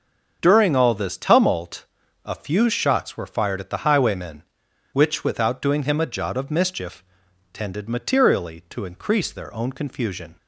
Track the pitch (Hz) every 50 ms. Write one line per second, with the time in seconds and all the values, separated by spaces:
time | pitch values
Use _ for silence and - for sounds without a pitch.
0 | _ _ _ _ _ _ _ _ - 170 196 226 214 185 143 131 127 120 113 101
1 | 101 90 - - - - 208 254 226 123 92 85 85 - - - - _ _ _
2 | _ _ _ _ _ 107 95 - - - 151 196 233 233 - - - 143 127 87
3 | - - - - 101 - _ 117 107 101 98 92 95 _ - 98 - 151 147 143
4 | 131 113 98 92 90 85 76 76 - _ _ _ _ _ _ _ _ _ _ 135
5 | 147 147 - - - 139 110 - 113 117 127 - - 139 143 151 135 131 147 151
6 | 160 - - 98 87 87 101 127 139 139 151 160 185 180 - - 92 87 - -
7 | _ _ _ _ _ _ _ _ _ _ - - 107 98 92 104 101 110 120 120
8 | _ - - 269 262 202 123 98 87 85 82 82 _ _ - 123 104 90 87 _
9 | - - 220 220 - - - 95 82 - - 110 117 131 131 - 151 139 - -
10 | 120 104 90 - 85 82 - _ _